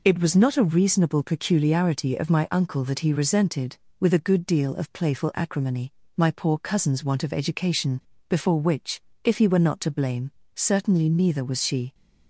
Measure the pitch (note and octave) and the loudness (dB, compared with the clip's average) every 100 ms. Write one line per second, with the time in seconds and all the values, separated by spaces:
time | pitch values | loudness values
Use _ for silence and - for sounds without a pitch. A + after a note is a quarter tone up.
0 | G3 F3+ E3+ F#3 B3+ C#4+ F3+ E3 G3 G3 | 2 2 2 4 4 4 2 2 2 2
1 | E3+ D3+ - D#3+ - E3 D3+ E3 F3+ D#3 | 2 0 -2 -6 0 2 2 2 0 0
2 | C3 C3 D#3+ D#3+ D#3 F3+ F3 C#3 C3 C3+ | -2 -4 0 0 0 -2 -2 -2 -4 -2
3 | D#3 D3 C#3+ G3+ F#3+ - B2+ - - _ | 0 0 0 0 0 -2 -8 -10 -20 _
4 | F3+ D#3+ F3 F#3+ E3+ D#3 C#3 - - - | 2 2 2 0 2 0 0 -4 -8 -4
5 | D#3+ C3+ D#3 - E3+ D3+ C3+ B2 B2+ - | -2 0 -4 -4 -4 -4 -2 -4 -8 -12
6 | - - E3 - E3 D#3 - G3+ D3+ C3 | -10 0 0 2 -2 -2 -2 -2 -2 -2
7 | C#3+ C3+ D3 D3+ C#3+ - F3+ E3 C#3 B2+ | -2 -2 -2 -2 -4 -2 -2 -2 -4 -6
8 | _ - _ E3+ - D#3+ D#3 C#3+ - - | _ -20 _ -2 0 0 0 -2 -6 -14
9 | - - - G#3+ G#3+ F3+ E3 - D#3+ C#3+ | -14 -4 -2 2 4 4 2 0 -4 -2
10 | C3+ B2 C3+ - - - - G3 G3 F3 | -4 -4 -8 -12 -20 -8 -2 0 2 2
11 | D#3 E3 F#3 C#3+ C3 C3 - C3 B2 _ | 2 2 2 0 -4 -4 -4 -4 -6 _
12 | _ _ | _ _